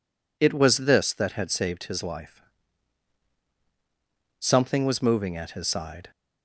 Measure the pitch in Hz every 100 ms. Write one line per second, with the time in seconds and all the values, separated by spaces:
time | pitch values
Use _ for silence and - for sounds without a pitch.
0 | _ _ _ _ 151 151 135 113 131 120
1 | - - 98 - 92 - 92 87 - 90
2 | 90 80 85 _ _ _ _ _ _ _
3 | _ _ _ _ _ _ _ _ _ _
4 | _ _ _ _ - 131 127 139 135 123
5 | 123 113 98 82 82 - 82 90 80 82
6 | - _ _ _